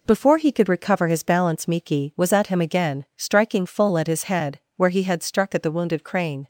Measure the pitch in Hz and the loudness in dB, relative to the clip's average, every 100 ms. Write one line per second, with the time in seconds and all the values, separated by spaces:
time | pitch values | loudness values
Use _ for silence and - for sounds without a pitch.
0 | - 214 269 320 302 - 190 180 - 196 | 2 2 4 4 2 2 2 0 0 0
1 | 170 165 - 175 180 160 - 170 - 147 | 2 0 2 2 2 -2 -2 -4 -2 -2
2 | 143 - 180 208 208 180 165 180 170 139 | -2 -2 2 2 2 -2 0 -2 -2 -4
3 | - _ - 208 220 202 180 - 208 170 | -10 _ 0 2 2 -2 -4 0 0 2
4 | 156 160 - 180 147 139 _ - 180 185 | 0 -4 -2 -2 -2 -8 _ 0 0 2
5 | 185 170 - - 196 170 165 165 175 160 | -2 -4 -2 -2 -2 -2 -2 -4 -2 -4
6 | - 190 170 139 | -4 -4 -4 -6